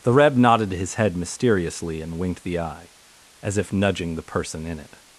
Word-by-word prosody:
The 120 - +4
Reb 145 0 +7
nodded 115 -5 +6
his 95 0 -4
head 105 -5 +1
mysteriously 85 -4 -1
and 80 +1 -9
winked 90 -1 -5
the 90 -2 -3
eye, 80 -3 -8 0.5
as 105 0 -3
if 100 - -2
nudging 95 -4 0
the 80 - -7
person 80 0 -6
in 85 -2 -8
it. 70 - -19
90 Hz, 195 wpm, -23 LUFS, 85-105 Hz, 0.5 s, Reb